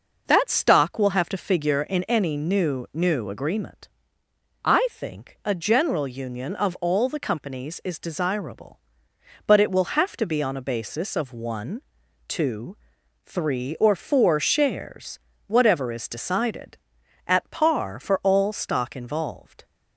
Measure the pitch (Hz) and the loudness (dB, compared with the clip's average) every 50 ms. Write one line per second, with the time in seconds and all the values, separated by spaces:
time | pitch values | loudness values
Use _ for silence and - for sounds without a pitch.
0 | _ _ _ _ _ - 277 403 554 - - - - - 190 156 147 170 - - | _ _ _ _ _ 2 4 4 4 0 -4 0 4 6 6 6 6 2 0 0
1 | 208 202 165 196 170 - - 180 - - 190 160 147 151 143 139 147 - 151 175 | 0 2 2 0 -2 -2 -6 -8 -2 -2 -2 0 2 0 0 0 -2 -2 -2 -2
2 | - - 240 220 196 160 147 147 147 165 196 202 180 151 135 127 120 - - 160 | 0 0 0 0 0 0 -2 -2 -2 0 0 2 2 0 0 -2 -6 -6 -4 0
3 | 175 180 165 127 107 98 104 107 135 156 190 226 165 - - _ - _ _ _ | 0 0 0 0 -2 -4 -4 -4 -2 -2 -2 -2 -6 -8 -12 _ -20 _ _ _
4 | _ _ _ _ _ _ _ _ _ _ _ _ - 151 196 302 508 480 - - | _ _ _ _ _ _ _ _ _ _ _ _ 0 2 4 4 2 0 -4 -8
5 | - 110 87 95 - - - _ _ 208 196 170 - 208 220 254 330 339 208 156 | -10 -10 -10 -12 -18 -20 -20 _ _ -4 -4 -2 0 2 2 2 2 2 0 -2
6 | 143 131 123 131 135 127 123 123 127 143 202 - 214 190 175 - - 170 180 202 | -2 -4 -4 -6 -6 -6 -6 -6 -6 -6 -2 -2 -2 -2 -2 -2 -2 0 2 2
7 | 240 262 294 294 - - 180 151 - 139 131 127 127 151 170 - _ 185 170 - | 0 0 -2 -4 -2 -2 -4 -4 -4 -8 -8 -6 -8 -8 -10 -8 _ -8 -8 -6
8 | - 170 151 - 180 180 202 214 180 127 98 - - - - _ _ _ _ _ | -8 -8 -4 -2 -2 -2 -2 -4 -6 -8 -12 -14 -16 -20 -20 _ _ _ _ _
9 | _ _ _ _ _ - - - _ - 208 202 208 175 190 185 180 - - 294 | _ _ _ _ _ -20 -20 -10 _ 6 8 8 8 4 4 2 2 2 2 0
10 | 359 392 - - 208 165 160 147 147 135 135 135 127 139 127 113 110 - - 147 | 0 0 0 -4 -2 0 0 0 0 -2 -2 -4 -2 -2 -2 -2 -4 -4 -6 -6
11 | 190 - - 180 143 123 120 117 113 117 113 104 104 131 196 277 _ _ _ _ | -6 -2 -2 -4 -4 -4 -6 -6 -4 -4 -4 -4 -4 -6 -6 -8 _ _ _ _
12 | _ _ _ _ _ - - - 160 131 110 104 117 160 208 _ _ _ _ _ | _ _ _ _ _ -8 -2 -2 -2 -2 -2 -4 -8 -10 -12 _ _ _ _ _
13 | _ _ _ _ _ - - 185 156 156 135 123 123 131 160 - 214 214 196 - | _ _ _ _ _ -6 -4 -2 0 0 -2 -2 -4 -6 -2 2 4 4 4 2
14 | - - 294 269 226 180 156 151 - - - - 294 269 185 110 - - - - | 0 0 4 4 6 4 4 2 0 0 2 2 2 0 0 -4 -10 -12 -14 -16
15 | - - - _ _ _ _ _ _ _ 202 240 247 226 180 143 135 120 117 117 | -16 -16 -16 _ _ _ _ _ _ _ 2 4 6 6 4 4 0 -4 -4 -6
16 | - - - - - - 175 202 240 233 170 - 50 - - _ _ _ _ _ | -8 -10 -10 -10 -4 -2 -2 -2 -2 -2 -4 -8 -14 -16 -20 _ _ _ _ _
17 | _ _ _ _ _ - 180 180 _ _ - - 311 330 302 196 110 95 95 117 | _ _ _ _ _ 0 0 0 _ _ -2 0 2 2 2 0 -2 -4 -8 -10
18 | - - 196 - - 196 190 196 196 208 208 - - - 165 131 123 - - 131 | -2 -2 -2 2 2 2 4 4 2 0 -4 -8 -6 -2 0 -2 -2 -2 -6 -10
19 | 120 120 143 160 160 123 95 - - _ _ - - _ _ _ _ _ _ | -8 -4 -4 -4 -4 -4 -6 -10 -18 _ _ -20 -20 _ _ _ _ _ _